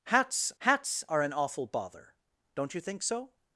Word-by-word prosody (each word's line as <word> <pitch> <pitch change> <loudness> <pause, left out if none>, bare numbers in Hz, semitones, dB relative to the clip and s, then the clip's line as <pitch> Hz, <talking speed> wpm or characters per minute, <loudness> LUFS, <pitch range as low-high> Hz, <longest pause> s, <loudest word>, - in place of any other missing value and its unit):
Hats 260 +3 +4
hats 275 +2 +3
are 155 -2 +2
an 145 0 0
awful 140 -2 -2
bother, 110 - -7 0.4
don't 140 0 -3
you 175 - -4
think 195 +3 -8
so? 240 +3 -1
195 Hz, 170 wpm, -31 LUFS, -, 0.4 s, Hats